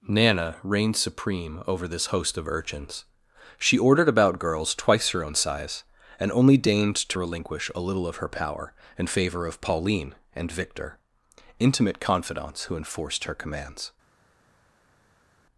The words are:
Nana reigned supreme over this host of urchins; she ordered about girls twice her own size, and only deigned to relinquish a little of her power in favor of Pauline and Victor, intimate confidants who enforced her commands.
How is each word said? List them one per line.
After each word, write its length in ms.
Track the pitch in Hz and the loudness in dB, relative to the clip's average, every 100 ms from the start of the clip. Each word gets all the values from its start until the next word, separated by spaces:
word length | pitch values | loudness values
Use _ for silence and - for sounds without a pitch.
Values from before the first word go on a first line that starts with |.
| - | 0
Nana 480 | 104 113 95 82 - | 4 4 4 -2 -6
reigned 340 | 95 101 110 107 | -2 0 2 0
supreme 640 | - - - 92 82 78 - | -4 -4 -4 -4 -6 -8 -4
over 200 | 92 87 | -4 -4
this 200 | 85 - | -4 -2
host 280 | 95 85 | -2 -2
of 120 | 90 76 | -4 -4
urchins; 580 | 78 - 76 73 - - _ _ _ - - | -6 -6 -10 -10 -14 -16 _ _ _ -20 -2
she 180 | - - | 2 4
ordered 320 | 123 143 160 | 6 6 6
about 300 | 110 98 85 | 6 4 2
girls 340 | 85 80 78 | -2 -2 -4
twice 380 | - - 107 - | 0 4 4 4
her 120 | 92 | -2
own 140 | 76 | -2
size, 480 | 76 - 71 73 - _ _ - - | -2 -2 -4 -8 -12 _ _ -20 -4
and 100 | 101 | 0
only 260 | 120 131 139 | 6 8 8
deigned 380 | 113 104 104 | 6 4 2
to 240 | 104 - 92 | 0 -4 -4
relinquish 540 | 87 85 80 - - | -4 -6 -8 -8 -6
a 60 | 90 | -4
little 260 | 90 95 85 | -2 -2 -4
of 100 | - | -4
her 120 | 90 | -8
power 460 | - 78 76 - _ - - | -4 -6 -6 -12 _ -18 -6
in 80 | 92 | -2
favor 400 | - 90 87 85 | 0 0 -2 -6
of 160 | - | -6
Pauline 520 | - 90 90 104 71 - _ | -2 0 0 -2 -4 -14 _
and 180 | - 87 | -8 -6
Victor, 460 | 80 92 - - - _ _ _ - - _ | -6 -8 -10 -12 -14 _ _ _ -20 -20 _
intimate 380 | 123 - 104 - | 2 4 0 0
confidants 680 | - 90 - 80 71 - | 0 0 0 -8 -10 -12
who 120 | - 82 | -8 -8
enforced 480 | 76 - 73 - | -6 -8 -6 -6
her 100 | - | -6
commands. 580 | - 78 73 71 - - _ _ _ _ _ _ _ _ _ _ _ _ _ _ _ _ | -8 -8 -8 -10 -12 -14 _ _ _ _ _ _ _ _ _ _ _ _ _ _ _ _